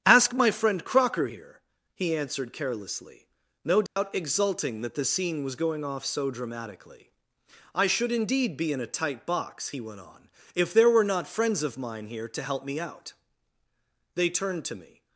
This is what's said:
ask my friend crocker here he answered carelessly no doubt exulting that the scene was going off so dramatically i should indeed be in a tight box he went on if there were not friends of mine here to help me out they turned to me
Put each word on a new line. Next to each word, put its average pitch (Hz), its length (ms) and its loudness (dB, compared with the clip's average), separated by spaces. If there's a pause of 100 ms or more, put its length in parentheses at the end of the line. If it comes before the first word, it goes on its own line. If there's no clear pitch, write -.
ask 226 280 8
my 247 160 4
friend 196 340 0
crocker 233 440 2
here 85 360 -10 (320)
he 170 220 0
answered 139 380 -4
carelessly 104 760 -6 (380)
no 190 180 4
doubt 196 320 -4
exulting 160 680 0
that 117 140 -6
the 143 80 -2
scene 165 400 -2
was 131 140 -4
going 156 260 -2
off 139 220 -6
so 139 260 -2
dramatically 117 800 -10 (640)
i 190 120 4
should 233 260 0
indeed 233 420 0
be 156 160 -2
in 135 80 -2
a 120 80 -2
tight 143 380 -4
box 160 460 -4
he 135 120 -8
went 107 200 -10
on - 280 -20 (260)
if 175 160 2
there 233 200 8
were 226 140 6
not 185 220 0
friends 220 360 0
of 131 160 -4
mine 110 300 -8
here 113 200 -6
to 139 140 -6
help 135 200 -4
me 139 160 -6
out - 360 -10 (1000)
they 175 140 2
turned 180 380 -2
to 117 80 -6
me 82 260 -16 (140)